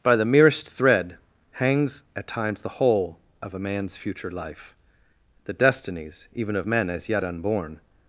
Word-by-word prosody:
By 125 Hz, -1 st, +6 dB
the 110 Hz, -2 st, +1 dB
merest 150 Hz, +4 st, +6 dB
thread 90 Hz, -10 st, +2 dB, 0.4 s
hangs 140 Hz, +2 st, 0 dB
at 100 Hz, -, -8 dB
times 105 Hz, -3 st, -4 dB
the -, -, -9 dB
whole 95 Hz, -10 st, +1 dB, 0.2 s
of 100 Hz, -, -12 dB
a 95 Hz, -, -9 dB
man's 100 Hz, 0 st, -5 dB
future -, -, -8 dB
life, -, -, -12 dB, 0.7 s
the -, -, -7 dB
destinies 100 Hz, -, 0 dB
even 105 Hz, -3 st, -4 dB
of 95 Hz, +1 st, -3 dB
men 110 Hz, -4 st, 0 dB
as 90 Hz, +4 st, -7 dB
yet 100 Hz, -3 st, 0 dB
unborn. 85 Hz, -2 st, -5 dB
105 Hz, 165 wpm, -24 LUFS, 95-125 Hz, 0.7 s, By